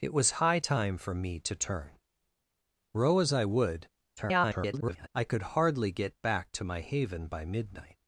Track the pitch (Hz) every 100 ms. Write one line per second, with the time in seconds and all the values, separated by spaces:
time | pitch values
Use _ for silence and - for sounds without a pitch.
0 | 135 151 120 - 165 170 - 135 101 90
1 | - 90 92 85 - 92 - 90 73 -
2 | _ _ _ _ _ _ _ _ _ 110
3 | 131 185 151 139 104 113 107 82 - _
4 | _ - 107 180 110 101 101 135 - 90
5 | - 127 113 113 98 156 165 139 104 90
6 | 98 _ 113 101 - - 95 87 80 143
7 | 123 87 80 82 80 107 104 98 73 _